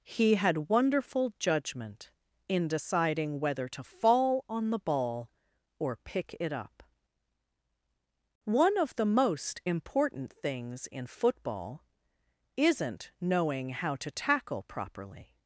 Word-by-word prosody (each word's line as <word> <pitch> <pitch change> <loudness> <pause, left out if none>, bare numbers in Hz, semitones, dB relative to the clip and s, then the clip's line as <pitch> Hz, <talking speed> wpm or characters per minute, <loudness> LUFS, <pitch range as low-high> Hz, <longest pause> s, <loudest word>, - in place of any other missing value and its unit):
He 220 -2 +4
had 170 -7 +2
wonderful 255 0 +3
judgment 125 - -2 0.4
in 180 -3 +2
deciding 155 -2 0
whether 140 -3 -1
to 130 0 -10
fall 260 - +4
on 225 0 -1
the 225 -1 0
ball 120 - -2 0.5
or - - -2
pick - - -6
it - - -2
up. - - -8 1.6
One 320 - +5
of 325 -7 0
the 225 -3 +1
most 210 - +2
important 175 - -1
things 125 -2 -6
in 130 -2 -9
football 240 - -2 0.7
isn't 305 +1 +1
knowing 160 -8 0
how 140 +2 -2
to 150 - -6
tackle 260 - 0
properly. 95 -9 -11
175 Hz, 115 wpm, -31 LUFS, -, 1.6 s, One